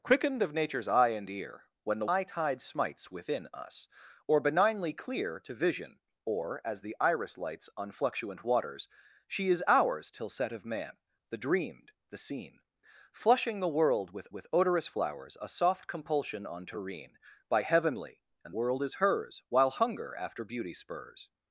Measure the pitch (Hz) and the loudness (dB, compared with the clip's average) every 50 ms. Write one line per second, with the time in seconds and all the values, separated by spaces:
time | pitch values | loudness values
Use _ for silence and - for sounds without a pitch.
0 | - - 254 277 285 285 269 240 208 156 147 160 156 151 - 127 104 101 101 123 | 6 6 4 6 6 0 2 2 0 0 2 -2 -2 0 -2 -4 0 4 6 6
1 | 123 120 113 104 101 95 98 98 82 - - - - _ _ _ _ 107 107 110 | 6 6 4 -2 -6 -6 -6 -8 -8 -10 -12 -18 -20 _ _ _ _ -2 0 0
2 | 110 - 175 190 190 - - 170 160 147 135 123 - - - 156 123 82 76 - | 2 0 0 0 -2 -4 -4 -2 0 0 -2 -2 -6 -8 -2 -2 -2 -2 -2 -10
3 | - - 90 87 87 - 147 117 80 - - - - - - - - _ _ - | -16 -12 -12 -10 -4 -4 -4 -4 -4 -10 -12 -12 -10 -10 -10 -12 -12 _ _ -20
4 | - - - _ _ - 156 147 123 143 147 175 196 220 220 208 180 160 - - | -20 -20 -20 _ _ 4 4 4 4 4 4 6 4 4 4 0 -4 -4 -4 -6
5 | - - 262 208 110 85 80 90 _ - 123 107 151 180 151 - 82 65 - _ | -8 -6 -4 -2 -2 -2 -4 -8 _ -12 -4 0 0 0 2 0 -8 -12 -16 _
6 | _ _ _ _ _ 113 110 90 78 87 127 139 - 113 107 98 95 104 110 _ | _ _ _ _ _ -2 -2 -2 -2 -4 -6 -4 -4 -6 -6 -6 -8 -10 -4 _
7 | 135 165 170 135 101 - - - 87 80 80 - - - _ - 101 101 - - | 2 2 2 2 -4 -6 -6 -6 -6 -6 -6 -8 -12 -14 _ -10 -10 -10 -2 0
8 | 143 127 - - 120 101 92 90 98 117 123 117 - 73 69 - - _ _ - | 0 0 0 -2 -6 -6 -8 -6 0 2 2 2 2 -2 -10 -10 -14 _ _ -20
9 | _ - _ _ _ _ - - 190 185 180 165 - - - 180 143 104 78 78 | _ -20 _ _ _ _ -6 -2 2 2 2 2 4 4 6 6 6 4 0 -2
10 | - - - - 117 101 - - 127 113 117 104 95 113 117 104 78 69 - _ | -6 -10 -8 -8 -8 -6 -2 -4 -2 -4 -4 -8 -6 -6 -6 -6 -6 -8 -12 _
11 | _ _ _ _ _ _ 117 110 104 135 175 190 156 98 71 - 60 - _ _ | _ _ _ _ _ _ -10 -6 0 0 0 0 0 -4 -10 -16 _ -20 _ _
12 | _ _ - - - - 143 131 90 71 _ _ _ _ _ _ _ - - - | _ _ -6 -6 -4 -4 -6 -8 -8 -12 _ _ _ _ _ _ _ -20 -20 -20
13 | - _ _ - - 214 247 247 - 240 214 202 185 175 143 156 160 143 123 107 | -20 _ _ 0 6 6 6 6 4 -4 -2 0 -2 0 4 4 4 4 4 2
14 | 98 90 90 101 - - 98 98 - - - 175 185 185 175 170 151 - - 107 | 0 -4 -8 -12 -12 -10 -12 -12 -6 2 2 4 4 4 4 2 0 -2 -2 0
15 | 87 76 73 139 67 73 - - - - - - 175 180 190 - - - - 160 | 0 0 -2 -8 -12 -14 -10 -8 -6 -6 0 2 2 2 2 0 -8 -10 -10 -10
16 | 147 - 156 147 135 - - 101 101 76 85 87 90 85 113 107 95 95 92 78 | -4 0 0 0 0 -2 -8 -8 -6 -8 -8 -8 -10 -8 -8 -8 -6 -6 -8 -10
17 | 67 62 _ _ _ - - _ _ _ 113 110 104 - 165 170 156 156 131 104 | -12 -16 _ _ _ -20 -20 _ _ _ 2 2 2 4 2 4 4 2 -2 -2
18 | 80 67 - _ _ _ _ _ _ 85 82 110 120 123 131 135 139 135 - - | -8 -10 -14 _ _ _ _ _ _ -8 -4 -2 0 0 0 0 -2 -4 0 2
19 | 190 202 170 104 73 60 - - _ _ 117 127 135 135 135 - 226 247 175 110 | 2 2 2 2 -2 -6 -10 -14 _ _ 4 6 6 4 4 2 0 0 0 -6
20 | - - - - 90 85 - - 113 101 117 120 110 113 110 - - _ 85 73 | -8 -8 -6 -8 -8 -6 -6 -8 -8 -6 -6 -6 -4 -6 -8 -10 -10 _ -10 -10
21 | 64 62 57 - - _ _ _ _ _ | -10 -14 -16 -18 -20 _ _ _ _ _